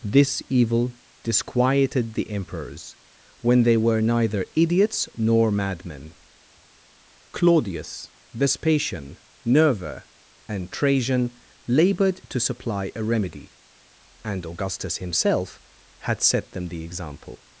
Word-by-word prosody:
This 135 +6 +4
evil 120 -1 +2 0.3
disquieted 125 0 +1
the 110 - -4
emperors, 100 -4 -8 0.5
when 120 +1 +5
they 115 -1 +5
were 110 0 +2
neither 110 -3 +1
idiots 175 +7 +3
nor 115 0 +3
madmen; 90 -7 -5 1.2
Claudius, 160 - +1 0.2
Vespasian, 140 - 0 0.3
Nerva, 130 - +2 0.4
and 95 -4 -6
Trajan 130 -3 +1 0.4
labored 185 +7 +3
to 125 - -3
supply 115 -5 -2
a 110 - -5
remedy, 110 -4 -3 0.7
and 100 -4 -5
Augustus 85 +3 -4
himself 90 -2 0 0.4
had - - -3
set - - +3
them 90 -2 -6
the 85 -1 -8
example. 85 -3 -11
115 Hz, 100 wpm, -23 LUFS, 95-135 Hz, 1.2 s, when